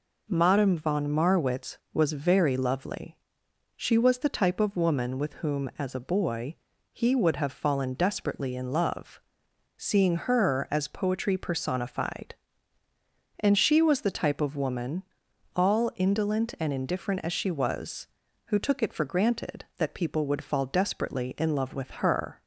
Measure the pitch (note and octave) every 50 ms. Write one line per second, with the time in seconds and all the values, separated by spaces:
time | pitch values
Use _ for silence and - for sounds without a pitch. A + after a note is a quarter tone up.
0 | _ _ _ _ _ - F#3+ E3 E3 F3+ G3 G#3 G#3 G3 F3+ D#3+ - D#3 D3 D3
1 | D3 D3 D3 D3+ E3 F3+ F#3+ F#3 C#3 C3 B2 C3+ - - - - _ _ _ D#3
2 | D#3 D3 D#3 C#3 D3 F3 F#3 G3 F3+ C#3+ B2+ C3 B2+ B2+ C3 C3+ - - - -
3 | - - - _ _ _ _ _ _ _ _ _ _ _ _ _ - - A#3 A3+
4 | A#3 B3+ B3 - - C#4+ - - G#3 F3+ F3+ - G#3+ G3+ - F3 E3 E3 D3+ C3
5 | B2 B2 C3 C3 D3 D3+ - - - D3+ C#3+ C#3+ C#3 B2+ - - C#3+ B2 - B2+
6 | B2+ - F3 G#3 F#3+ B2+ A#2 A2+ A#2+ C#3 E3+ _ _ _ _ _ _ _ _ -
7 | A#3 A#3+ C4 C4 G3 E3 D3 C#3 D3+ C3+ - - - D3 C#3+ C#3 C3+ B2+ C3 -
8 | E3+ G3+ - - _ - - - C#3 C3 B2+ B2+ B2+ B2 C3 D#3+ F3 - - -
9 | - - - - _ _ _ _ _ _ _ _ _ _ _ _ - - - G3+
10 | F#3+ F3+ E3+ E3+ - - B3+ B3 G#3 D#3 C3 C3 - - - D#3 D3+ - - -
11 | - F#3 F#3 F3+ - G#3 F#3+ F#3 - - E3+ - - - C3 B2+ B2 B2+ _ -
12 | - - - - - _ - _ _ _ _ _ _ _ _ _ _ _ _ _
13 | _ _ _ _ _ _ _ - - G3+ G3+ G3 - - D4+ D#4+ E4 D#4+ D4 -
14 | - G3 - - - D3+ C#3+ - D3+ C#3 D3 C#3+ C#3 C3 B2+ B2 A#2+ B2+ D3+ F#3+
15 | - _ _ _ _ _ _ _ _ _ _ - F3+ G3 G#3 A3 A#3+ A#3 - -
16 | F#3 F#3+ G3+ A3 G#3 G3+ G#3+ A3 A3+ A3+ - _ D#3+ D3 C#3 C3 C3 C3 F3 F#3
17 | - - G3 - - E3+ - - - F#3+ E3+ C#3 C3 B2 - - - - - -
18 | - _ _ _ _ _ _ _ _ _ G#3+ G3+ - - C4 - - - - -
19 | D3+ C3+ - F3+ G3+ A#3 A#3 - - - - - - _ _ _ D#3+ - _ -
20 | F3+ D3+ - D#3 D3+ C#3 C#3+ D3 - - - C3+ C3+ C3 - F3 G3+ - - _
21 | - - - B2+ B2 B2+ - - E3 D#3+ D3+ C#3 C3+ C3 C3+ C3+ C3+ - - -
22 | - F3+ C#3 - D#2+ - - _ _